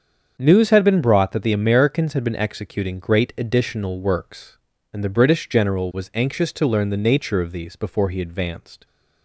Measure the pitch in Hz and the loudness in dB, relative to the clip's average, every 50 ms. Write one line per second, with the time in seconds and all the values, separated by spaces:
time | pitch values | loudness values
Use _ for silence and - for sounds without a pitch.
0 | _ _ _ _ _ _ _ - 127 143 180 214 226 - 220 214 185 196 190 180 | _ _ _ _ _ _ _ -2 4 4 6 6 6 4 4 4 4 4 2 2
1 | 127 120 107 98 95 95 - 107 104 113 107 104 104 110 117 123 143 143 - - | 2 4 4 4 2 2 -2 -4 -2 -2 -2 0 2 2 4 4 4 2 0 -2
2 | 160 151 - 143 120 117 117 - 107 104 - - 104 _ - 104 98 92 90 92 | -4 -2 -4 -4 -4 -4 -4 -4 -6 -6 -6 -10 -14 _ -6 -6 -6 -4 -6 -8
3 | - - 110 107 123 - - - 120 110 113 123 120 - - 110 101 92 92 92 | -2 0 2 2 2 0 -4 -8 -4 0 0 0 0 -2 -6 -6 -6 -6 -6 -4
4 | 95 98 92 85 - _ - - - - _ _ _ _ _ _ _ _ - 104 | -2 -2 -2 -2 -4 _ -20 -20 -20 -20 _ _ _ _ _ _ _ _ -10 -6
5 | 101 98 98 117 123 143 165 160 - _ - 117 104 101 98 92 92 92 90 95 | -6 -2 2 2 4 4 4 0 -2 _ 0 0 2 2 0 -2 -4 -4 -6 -8
6 | 92 - _ 113 123 135 - - 175 156 - - 160 127 110 107 104 101 101 101 | -10 -6 _ -4 -4 -2 -2 -4 -4 -4 -2 -2 -2 0 2 0 0 0 -2 0
7 | 104 113 131 143 - - 104 92 87 85 85 90 82 85 - _ - - _ 107 | 2 2 0 0 0 -2 -2 -2 -2 -4 -6 -10 -12 -12 -10 _ -10 -6 _ -2
8 | 98 92 90 92 87 85 85 95 90 87 82 - _ - - _ _ _ _ _ | -2 -2 -2 -6 -8 -6 -6 -6 -6 -6 -6 -10 _ -20 -20 _ _ _ _ _
9 | _ _ _ _ | _ _ _ _